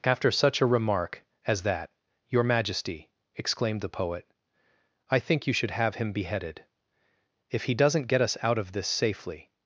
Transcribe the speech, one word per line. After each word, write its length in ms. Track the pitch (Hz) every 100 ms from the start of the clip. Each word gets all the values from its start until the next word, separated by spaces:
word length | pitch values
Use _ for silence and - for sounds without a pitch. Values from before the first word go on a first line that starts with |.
"After 280 | 127 127 131
such 300 | - 143 -
a 40 |
remark 580 | 127 120 110 98 87 - _ _
as 180 | - 104
that, 260 | 98 85 85 _ _ _ _
your 160 | 120
majesty," 640 | 120 117 104 98 - 80 - _ _
exclaimed 460 | - - - 117 107
the 80 | 95
poet, 360 | - 90 87 _ _ _ _ _ _ _ _ _
"I 100 | 131
think 260 | - 156
you 80 | -
should 180 | 117 113
have 240 | - 113
him 160 | - 110
beheaded, 540 | 104 87 104 85 - _ _ _ _ _ _ _ _ _
if 160 | 117
he 80 | -
doesn't 340 | 120 143 156 123
get 140 | 127
us 160 | 117 -
out 160 | 113 113
of 140 | 92
this 160 | 98 95
safely." 640 | - 117 98 92 78 - _